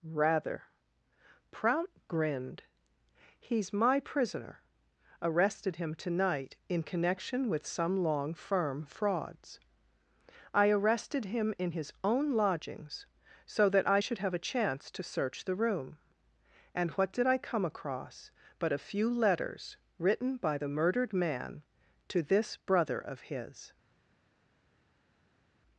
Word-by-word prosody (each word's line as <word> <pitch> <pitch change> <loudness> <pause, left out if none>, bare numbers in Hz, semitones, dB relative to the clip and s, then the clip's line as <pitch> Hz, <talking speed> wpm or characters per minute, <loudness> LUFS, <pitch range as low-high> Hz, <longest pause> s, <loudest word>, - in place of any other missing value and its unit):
"Rather!" 160 0 +1 0.9
Prout 335 +4 +1 0.2
grinned. 150 -6 -2 0.8
"He's 220 -5 -2
my 240 +6 +5
prisoner. 275 -4 -3 0.6
Arrested 180 +2 +2
him 165 -2 -4
tonight 170 -4 -1
in 175 -2 0
connection 185 +10 -1
with 155 -4 -2
some 170 +3 0
long 155 -4 0
firm 165 -5 -1
frauds. 200 +7 -4 1.0
I 205 0 +7
arrested 220 +5 +2
him 215 +1 0
in 180 -2 -1
his 160 -3 -5
own 260 +9 +2
lodgings 190 - -1 0.4
so 210 -2 +4
that 195 0 +4
I 200 0 +6
should 205 +1 -1
have 195 -2 -1
a 175 - -3
chance 210 - -1
to - - -6
search 130 -6 -4
the 185 -1 0
room, 195 -10 -1 0.8
and 175 -3 0
what 190 -1 +1
did 245 +4 +1
I 260 0 +5
come 225 -5 -2
across 140 -5 -6 0.3
but - - +1
a 140 0 -2
few 215 +3 0
letters 415 - +1 0.2
written 220 +9 +2
by 155 - 0
the 145 0 -3
murdered 180 - +1
man 150 -4 -2 0.5
to 180 -4 +2
this 200 +8 +2
brother 180 -5 +2
of - - -10
his." - - -9
190 Hz, 125 wpm, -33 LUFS, 160-220 Hz, 1.0 s, I